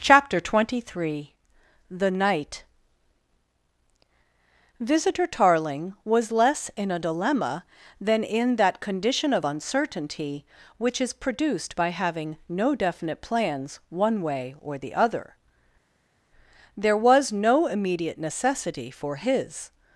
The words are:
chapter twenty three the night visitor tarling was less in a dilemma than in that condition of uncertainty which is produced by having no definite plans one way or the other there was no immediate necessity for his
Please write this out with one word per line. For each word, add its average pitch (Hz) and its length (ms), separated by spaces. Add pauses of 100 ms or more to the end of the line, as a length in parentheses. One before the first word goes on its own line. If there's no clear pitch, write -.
chapter 277 360
twenty 226 520
three 151 440 (560)
the 185 180
night 185 540 (2250)
visitor 320 480
tarling 165 680 (100)
was 220 280
less 233 440
in 202 140
a 180 80
dilemma 170 680 (340)
than 220 240
in 240 320
that 196 240
condition 214 520
of 185 140
uncertainty 151 1000 (320)
which 240 240
is 247 120
produced 254 640
by 170 140
having 165 480 (100)
no 214 280
definite 170 480
plans 151 560 (100)
one 208 320
way 135 400
or 143 160
the 135 160
other 196 420 (1400)
there 214 220
was 254 340
no 233 360
immediate 180 500
necessity 156 720
for 143 260
his 190 540 (260)